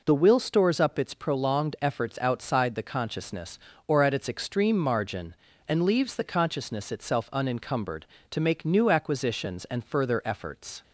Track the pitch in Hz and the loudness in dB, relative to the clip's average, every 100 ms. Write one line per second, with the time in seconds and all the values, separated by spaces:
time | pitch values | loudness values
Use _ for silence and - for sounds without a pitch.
0 | - 143 180 247 - 214 185 160 151 - | 4 6 6 6 4 4 4 4 2 2
1 | 135 - - 139 135 139 156 - 139 - | -4 -4 -2 0 2 0 0 -2 -4 -2
2 | 117 - 127 123 - 135 123 113 - 135 | -6 0 0 0 0 2 2 -2 -6 -4
3 | 113 - - 95 82 - - - - 147 | -4 -6 -8 -10 -10 -16 -20 -18 0 4
4 | 139 135 - - - 196 208 208 143 113 | 4 2 -4 -8 -4 0 2 2 2 0
5 | 101 95 85 - _ _ - 160 180 233 | -2 -6 -10 -14 _ _ -2 0 2 2
6 | 262 - 220 175 165 143 - 107 - 113 | 0 -4 -2 0 0 -2 -6 -8 -6 -10
7 | - 123 - 135 135 120 - 127 92 80 | -2 -2 0 -4 -2 -4 -4 -4 -4 -8
8 | - - _ - 160 160 156 190 233 160 | -12 -20 _ -2 0 0 0 2 4 2
9 | - 143 127 - 101 90 - 123 - 147 | 0 -2 -2 -2 -6 -8 -8 -8 -4 -2
10 | 131 117 - 104 80 69 - - _ | 0 -2 -2 -6 -8 -12 -16 -16 _